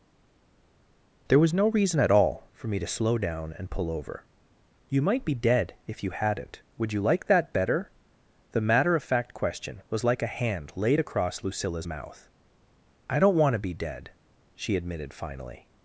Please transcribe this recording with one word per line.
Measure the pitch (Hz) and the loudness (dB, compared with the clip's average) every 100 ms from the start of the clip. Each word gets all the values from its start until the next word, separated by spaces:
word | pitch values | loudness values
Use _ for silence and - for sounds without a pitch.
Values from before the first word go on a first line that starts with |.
| _ _ _ _ _ _ _ _ _ _ _ _ - | _ _ _ _ _ _ _ _ _ _ _ _ 4
There | 135 | 4
was | 160 | 6
no | 175 214 | 4 2
reason | 214 196 156 | 2 2 4
at | 104 | 6
all | 104 82 62 - | 6 6 0 -14
for | - 113 | -10 -4
me | 101 | -2
to | 85 | -4
slow | - 113 117 | -2 0 0
down | 92 80 80 - | -2 -4 -8 -8
and | 92 | -6
pull | - 85 | -4 -2
over." | 80 - - _ _ _ _ _ _ _ | -4 -6 -12 _ _ _ _ _ _ _
"You | 139 | 0
might | 156 262 | 0 -2
be | - | -2
dead | 127 117 120 87 - | 0 2 2 0 -8
if | - 107 | -14 -6
you | 98 | -6
hadn't. | - 107 104 - - _ - | -2 -2 -2 -8 -18 _ -6
Would | 113 | -2
you | 104 | 0
like | 101 175 | 0 0
that | - 185 160 | 2 2 2
better?" | 95 92 151 196 _ _ _ _ _ _ | -2 0 0 -4 _ _ _ _ _ _
The | 113 | -2
matter | 110 120 165 | 2 2 4
of | 165 | 0
fact | - 123 120 | 0 -2 -2
question | - 92 - - 113 - | -4 -4 -4 -12 -14 -6
was | 113 | 0
like | 120 127 | 0 0
a | 113 | -4
hand | - 120 92 71 92 | -4 -4 -4 -8 -2
laid | 107 151 | 2 2
across | 151 107 90 - | 0 -2 -2 -2
Lucilla's | 98 - 95 85 | -6 -4 -4 -4
mouth. | 85 76 - - - _ _ _ _ _ _ _ - | -6 -8 -10 -16 -20 _ _ _ _ _ _ _ -4
"I | 135 | 4
don't | 196 170 | 4 6
want | 147 | 2
to | 113 | 2
be | 101 | -4
dead," | 85 80 65 69 _ _ _ _ | -4 -8 -8 -14 _ _ _ _
she | - - 92 | -10 -2 -2
admitted | 87 82 71 | -2 -6 -8
finally. | - 80 67 62 58 _ _ | -8 -10 -8 -12 -14 _ _